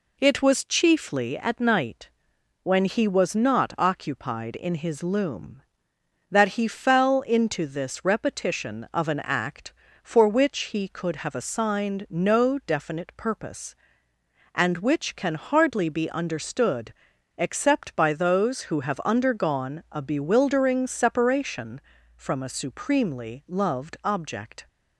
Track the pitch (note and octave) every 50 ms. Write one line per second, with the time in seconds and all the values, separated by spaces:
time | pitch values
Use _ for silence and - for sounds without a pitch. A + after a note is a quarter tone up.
0 | _ _ _ _ C4+ C#4 C4+ - C4+ C4+ C4+ - - _ - - - E4+ E4 D4
1 | - - - C3+ A#2+ A#2 C#3 - - A3+ A#3+ - A#3+ A#3 A3 F#3 C3+ A2+ - _
2 | - _ _ _ _ _ _ _ _ _ _ _ _ E3+ F#3 F#3+ F#3+ F#3 - A#3+
3 | A3+ G#3 F3+ F#3+ F#3 E3+ - A3 A#3 C4+ C4 G#3+ C3 - - - D#3+ F#3 F#3 -
4 | - - C#3 _ - C3 A#2 A2+ A2+ A#2 - - - F3 F3 D3 E3 E3+ D3+ C#3+
5 | E3+ F3 F#3+ G#3 G3+ D#3+ A#2+ F2 - - A2+ C3+ _ _ _ _ _ _ _ _
6 | _ _ _ _ _ _ F3 G3+ G#3 G3 - - A3+ G#3+ - - - C4 C4 C4
7 | C4 C4+ C4+ C4+ - - A#3 A3+ A#3 G#3+ - - E3 C#3 C3+ C#3+ C3+ B2+ - -
8 | - F3+ G3+ A3+ - C#4+ _ - - F#3 E3 - - B2 G#2 A2 A#2 - - -
9 | D#3+ D#3 D3+ C#3+ - - C#3 B2 A2 C#3 _ - _ - _ _ _ _ _ _
10 | _ - - A#3 A3 G#3 G3+ B3+ C#4 C#4+ - - - - - G#3 G3 F#3 _ -
11 | - F3+ D#3+ C#3+ - D#3 - B2+ - - - - A3+ G#3+ G#3 G3+ G#3 G3+ G3 G3
12 | G3+ _ - E3 F#3 G3+ G#3+ A#3 B3 B3+ C#4 C#4 _ - D#3 C#3+ - - D#3+ D#3+
13 | F#3 - _ - - A3+ G#3+ _ - - - - - - - _ _ _ _ _
14 | _ _ _ _ _ _ _ _ _ _ _ - F3 F3+ F3 E3+ F#3+ B3 D#4 -
15 | - - - - - F3+ D#3 D3+ - - C#4+ D#4 E4 D#4 - G#3+ F3 D#3+ C#3+ D#3+
16 | D#3+ - - E3 F3 E3 D#3+ D3+ - - - - A#3+ G3+ C#3 A#2+ A2+ - - _
17 | _ _ _ _ _ _ _ - E3+ - - - - C#4+ D4 - - - _ -
18 | D#3+ D3+ D3+ D3 F3 F3 F3+ F#3+ G#3 B3 C4 - - - E3+ D3 B2+ D3+ C3+ -
19 | - G#3 A3+ B3 B3 C4 A#3+ - G3 D#3+ C#3+ C3 C3 C3 C#3+ E3 - _ - D#3
20 | C#3 C#3+ D3+ C#3+ C#3 D#3 G3+ B3 C#4+ C4+ C#4 C4+ C4 C4 B3+ B3+ B3+ B3+ - -
21 | - A#3 _ B3 A#3+ B3 C4 C#4+ C4 - - - A2+ A2+ A2+ C#3 _ _ _ _
22 | _ _ _ _ - - D#3 C3 C3 B2+ - - - C3+ - - - - C#4+ C#4
23 | B3 F3 C3+ B2 A#2 A2 A#2 C#3 _ - F3+ F#3+ G3+ F3+ C#3 B2+ C3+ E3 - -
24 | - G3+ G#3 F#3+ D#3 - - G2+ G#2 - - - - _ _ _ _ _ _